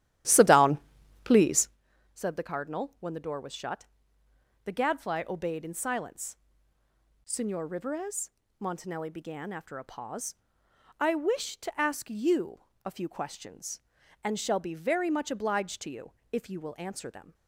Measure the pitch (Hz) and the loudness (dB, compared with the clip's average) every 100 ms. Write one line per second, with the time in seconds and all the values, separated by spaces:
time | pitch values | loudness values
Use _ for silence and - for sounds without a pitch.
0 | _ _ - - 196 143 139 147 - - | _ _ 4 8 10 10 10 4 -4 -20
1 | - - - 233 165 - - _ _ _ | -20 -20 6 8 8 4 0 _ _ _
2 | _ - 185 160 165 147 143 156 277 _ | _ -6 -6 -6 -6 -6 -6 -6 -8 _
3 | 175 160 156 143 139 - 135 143 - _ | -8 -8 -6 -8 -8 -10 -8 -8 -12 _
4 | _ _ _ _ _ _ - 190 269 294 | _ _ _ _ _ _ -8 -2 0 0
5 | 202 165 - 180 170 160 160 170 254 247 | -2 -4 -4 -4 -4 -4 -6 -6 -4 -4
6 | 147 - - - _ _ _ _ _ _ | -6 -10 -12 -14 _ _ _ _ _ _
7 | _ _ - - 220 185 156 180 254 311 | _ _ -8 -4 -2 -4 -4 -6 -4 -6
8 | 392 - - _ _ _ 190 170 185 165 | -6 -6 -8 _ _ _ -6 -6 -6 -6
9 | 160 165 160 151 170 175 - 135 131 - | -6 -8 -10 -8 -8 -10 -10 -12 -10 -12
10 | 117 180 - - _ _ _ _ - _ | -10 -8 -8 -12 _ _ _ _ -20 _
11 | 302 330 311 523 - - - - 294 294 | 0 2 0 0 -4 -8 -8 0 0 0
12 | - 214 277 330 165 58 _ _ - - | -8 0 2 2 0 -10 _ _ -12 -6
13 | 170 - 147 - - - - - _ _ | -6 -4 -8 -8 -14 -12 -10 -10 _ _
14 | - - 208 214 - 196 175 160 180 349 | -20 -8 -4 -2 0 0 0 -4 0 2
15 | 349 302 294 226 214 202 190 - 160 120 | 2 0 0 -2 0 0 -2 -8 -10 -10
16 | - _ _ 233 - 185 156 - 180 202 | -14 _ _ -6 -4 -8 -8 -8 -8 -8
17 | 127 101 - _ | -12 -14 -20 _